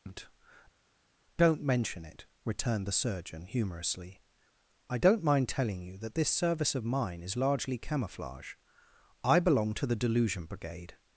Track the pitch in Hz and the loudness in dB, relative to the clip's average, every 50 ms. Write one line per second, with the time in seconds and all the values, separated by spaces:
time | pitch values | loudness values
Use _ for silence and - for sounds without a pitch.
0 | _ 92 92 - - - _ _ _ - - - - - _ _ _ _ _ _ | _ -14 -14 -14 -16 -16 _ _ _ -20 -20 -20 -20 -20 _ _ _ _ _ _
1 | _ _ _ _ _ _ _ - 170 165 160 143 147 139 127 123 117 - - 175 | _ _ _ _ _ _ _ 6 6 6 6 4 2 2 2 2 2 0 -4 -8
2 | 165 - - - - _ _ _ _ 117 107 - - 123 113 101 95 98 - - | -10 -12 -16 -18 -20 _ _ _ _ -4 -2 0 0 0 0 0 0 -2 -2 -2
3 | - 120 101 90 85 - - 80 87 95 107 123 110 95 87 82 82 - - 90 | -2 -2 -4 -4 -8 -10 -12 -12 -12 -4 -2 0 0 0 -4 -4 -6 -6 -6 -6
4 | 87 90 92 - _ _ _ _ _ _ _ _ _ _ _ _ _ - 123 120 | -8 -14 -16 -18 _ _ _ _ _ _ _ _ _ _ _ _ _ -6 -4 4
5 | 113 180 220 208 160 151 143 139 131 - - - 127 110 98 90 90 90 92 98 | 6 6 6 6 4 4 4 4 4 2 0 -2 0 -2 -2 -4 -8 -10 -10 -10
6 | 110 110 - 160 156 - - - 175 170 170 156 156 - - 131 107 113 123 139 | -10 -4 -2 0 0 0 0 0 0 0 0 0 0 0 0 -2 -2 0 0 0
7 | 123 92 87 85 85 95 98 120 131 139 143 135 - - 131 120 - - 151 143 | 0 -2 -4 -6 -8 -6 -2 0 2 2 0 0 -2 -4 -4 -4 -4 -4 -2 -2
8 | 113 - - - 80 65 65 65 - - - _ _ _ _ _ _ _ _ _ | -2 -4 -6 -8 -8 -8 -8 -12 -14 -16 -16 _ _ _ _ _ _ _ _ _
9 | _ _ _ _ - 123 139 175 170 180 147 117 107 107 104 - - 123 120 104 | _ _ _ _ 2 4 4 6 6 4 4 4 4 2 0 -2 0 0 0 2
10 | 123 117 113 120 120 104 - 95 82 - - - - 82 85 87 87 85 - _ | 2 2 4 4 2 2 0 -4 -6 -8 -10 -10 -8 -10 -8 -10 -12 -14 -16 _
11 | _ _ _ | _ _ _